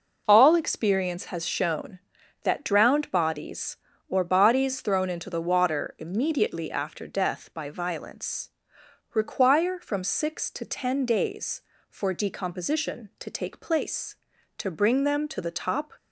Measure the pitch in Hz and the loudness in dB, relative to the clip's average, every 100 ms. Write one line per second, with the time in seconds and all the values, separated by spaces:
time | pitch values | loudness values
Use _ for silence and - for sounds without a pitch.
0 | _ _ - 208 277 339 320 - 208 190 | _ _ 6 8 10 6 0 -2 0 2
1 | 180 175 - 170 - - 175 160 - 185 | 0 -6 -6 -6 -6 -2 0 -2 -6 -16
2 | _ _ _ _ 196 - - 202 226 294 | _ _ _ _ -2 -2 2 4 4 2
3 | 294 180 160 156 143 - - - _ _ | 0 0 0 -2 -8 -10 -10 -12 _ _
4 | _ 190 175 185 208 262 269 254 - 190 | _ -2 2 6 6 6 0 -2 -2 0
5 | 185 175 214 170 170 180 180 151 - - | 0 -4 -4 -4 2 2 2 0 -6 -10
6 | 160 196 302 294 202 165 165 - 151 - | -6 -2 0 0 0 -2 -4 -4 -6 -10
7 | 156 190 175 - - - 147 180 175 165 | -6 -2 -2 -2 -10 -10 -8 -6 -4 -6
8 | - - - - - _ _ - - _ | -8 -12 -10 -10 -12 _ _ -20 -20 _
9 | _ 220 214 - 254 294 349 370 - 196 | _ -2 -2 2 4 6 2 -4 -4 -4
10 | 185 - 302 302 - - - - 254 277 | -4 -4 -4 -4 -10 -10 -10 -4 -2 -2
11 | 240 220 151 - - - _ _ _ - | 0 2 0 -4 -10 -12 _ _ _ -4
12 | 190 175 202 - 180 175 170 302 - - | -4 -2 -4 -4 -6 -6 -2 -2 -2 -6
13 | 202 _ - - 185 - - 320 - - | -14 _ -10 -6 -8 -8 -2 -2 -2 -8
14 | - - _ _ _ - 196 175 208 262 | -10 -16 _ _ _ -8 -8 0 2 2
15 | 285 294 302 - 165 - - 208 302 - | 2 0 -2 -4 -6 -4 -2 -2 -4 -16
16 | _ | _